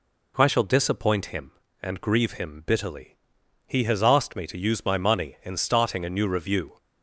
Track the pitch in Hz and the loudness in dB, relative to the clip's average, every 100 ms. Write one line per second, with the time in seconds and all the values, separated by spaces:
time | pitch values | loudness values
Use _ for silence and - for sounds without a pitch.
0 | _ _ _ - 139 - 101 135 - 117 | _ _ _ 2 4 4 2 2 2 0
1 | 107 107 - 82 69 _ _ _ 95 95 | 0 0 -2 -10 -10 _ _ _ -8 -6
2 | - 113 113 - 82 76 78 110 101 71 | 0 0 0 -4 -8 -8 -2 -2 -2 -8
3 | - _ _ _ _ _ _ 131 113 104 | -16 _ _ _ _ _ _ -2 0 2
4 | 110 139 - 104 82 92 101 110 104 95 | 4 4 2 -8 -8 -4 -2 0 0 0
5 | 98 107 76 - 101 95 - 117 117 92 | 2 0 -2 -10 -8 -6 0 2 2 -2
6 | 87 92 104 90 82 98 82 - _ _ | -4 -2 0 -2 0 -2 -2 -16 _ _